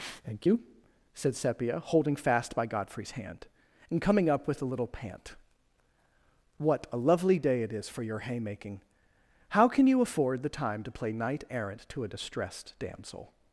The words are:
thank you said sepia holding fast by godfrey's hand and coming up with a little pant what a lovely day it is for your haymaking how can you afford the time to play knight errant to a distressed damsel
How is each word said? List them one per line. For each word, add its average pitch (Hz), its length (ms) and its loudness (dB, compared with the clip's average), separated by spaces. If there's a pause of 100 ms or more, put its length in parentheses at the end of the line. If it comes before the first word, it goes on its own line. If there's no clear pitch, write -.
(240)
thank 110 220 -2
you 226 180 4 (500)
said 135 220 -2
sepia 123 460 -2
holding 151 340 4
fast 120 400 0
by 117 120 0
godfrey's 104 520 -6
hand 98 300 -12 (420)
and 165 100 0
coming 190 280 4
up 139 180 2
with 143 140 -4
a 139 40 -2
little 123 220 -2
pant - 480 -12 (1200)
what 151 360 0
a 120 40 -4
lovely 175 400 4
day 131 260 2
it 107 100 -4
is 104 160 -6
for - 140 -8
your 110 160 -4
haymaking 104 600 -8 (680)
how 214 180 6
can 262 200 6
you 262 140 6
afford 131 420 2
the 147 60 -2
time 110 360 -4
to 131 60 -8
play 113 200 -4
knight 113 400 -4
errant 110 380 -6
to 131 160 -6
a 101 40 -8
distressed - 680 -8
damsel - 540 -12 (200)